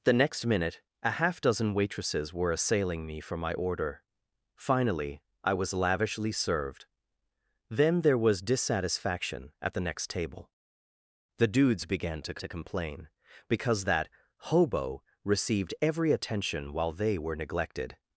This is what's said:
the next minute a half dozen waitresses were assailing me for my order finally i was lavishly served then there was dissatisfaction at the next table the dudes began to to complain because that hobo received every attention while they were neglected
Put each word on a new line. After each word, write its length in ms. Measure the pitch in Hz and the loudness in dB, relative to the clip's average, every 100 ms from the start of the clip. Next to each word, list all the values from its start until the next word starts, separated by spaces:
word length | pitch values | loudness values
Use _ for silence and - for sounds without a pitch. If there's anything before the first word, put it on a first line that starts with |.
the 100 | - | 4
next 340 | 120 147 - 117 | 4 2 0 0
minute 340 | 101 82 - _ _ | 2 2 -4 _ _
a 80 | 113 | -4
half 280 | - 170 175 | 0 -2 2
dozen 360 | 131 107 110 | 0 2 0
waitresses 580 | 101 101 - - 80 76 | 2 0 -2 -4 -2 -4
were 180 | 87 90 | -2 0
assailing 540 | 82 - 104 92 82 | 0 0 2 0 -2
me 140 | 80 78 | -6 -10
for 180 | - 85 | -8 -4
my 160 | 82 | -4
order 500 | 85 90 87 78 69 _ _ _ _ _ | -2 -2 -2 -4 -6 _ _ _ _ _
finally 680 | _ - 127 123 82 73 71 _ _ | _ 0 2 2 0 -4 -8 _ _
i 100 | 95 | -2
was 220 | 98 92 | 0 0
lavishly 580 | 92 90 92 107 - 110 | 0 2 2 0 -2 -4
served 540 | - - 82 69 - - _ _ _ _ _ _ _ _ | -2 -2 -2 -2 -10 -20 _ _ _ _ _ _ _ _
then 320 | 110 151 175 | 2 2 4
there 160 | 156 127 | 4 6
was 240 | 113 95 | 4 4
dissatisfaction 1120 | 98 131 - 107 90 - 98 92 - - 73 _ | 0 0 2 0 0 -2 -4 -4 -6 -8 -12 _
at 140 | - | -4
the 120 | 98 87 | -2 -4
next 220 | 76 - | -4 -6
table 440 | 92 80 87 - _ _ _ _ _ _ _ _ _ | -4 -6 -8 -16 _ _ _ _ _ _ _ _ _
the 120 | 117 | 2
dudes 360 | 117 139 101 | 6 4 4
began 380 | - 92 85 80 | 0 -2 -2 -4
to 180 | - - | -8 -10
to 160 | 95 | -8
complain 560 | 85 78 95 82 73 80 _ _ - _ | -8 -4 -4 -4 -6 -14 _ _ -20 _
because 360 | 117 123 107 | -2 0 0
that 240 | 98 82 - _ _ _ - | 2 0 -2 _ _ _ 0
hobo 520 | 160 160 80 65 67 _ _ | 4 4 2 -4 -8 _ _
received 480 | 98 101 - 104 90 - | 0 0 2 0 0 -2
every 300 | 156 160 160 | -2 0 2
attention 640 | 120 - 107 - 80 71 | 2 0 -4 -2 -4 -4
while 180 | 76 82 | -2 -2
they 240 | 82 107 92 | 0 -2 0
were 180 | 78 | -2
neglected 600 | 78 76 85 80 - 65 - _ | -4 -4 -4 -4 -6 -8 -10 _